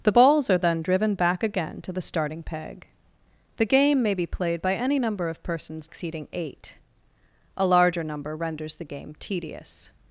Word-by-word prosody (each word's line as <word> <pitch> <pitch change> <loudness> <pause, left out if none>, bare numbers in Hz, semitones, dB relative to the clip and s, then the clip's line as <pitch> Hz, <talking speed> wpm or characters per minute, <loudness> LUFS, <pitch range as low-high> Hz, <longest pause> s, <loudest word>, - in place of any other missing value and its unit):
The 210 - +5
balls 265 +4 +7
are 185 - +6
then 170 -2 +1
driven 190 +5 +2
back 180 +1 +1
again 200 -7 -2
to - - -6
the 185 0 -4
starting 160 -1 -2
peg. 155 -1 -9 0.7
The 225 - +3
game 275 +3 +5
may 215 -4 +2
be 180 -3 -1
played 170 -1 -3
by 185 0 +2
any 255 +7 +1
number 210 -9 -1
of 165 - -9
persons 160 -1 -6
exceeding 160 -1 -7
eight. 160 -6 -8 0.8
A 190 - +3
larger 180 -2 +5
number 150 0 -6
renders 155 -1 -5
the 170 - -9
game 145 +1 -11
tedious. 175 -6 -6
175 Hz, 180 wpm, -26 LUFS, 160-200 Hz, 0.8 s, balls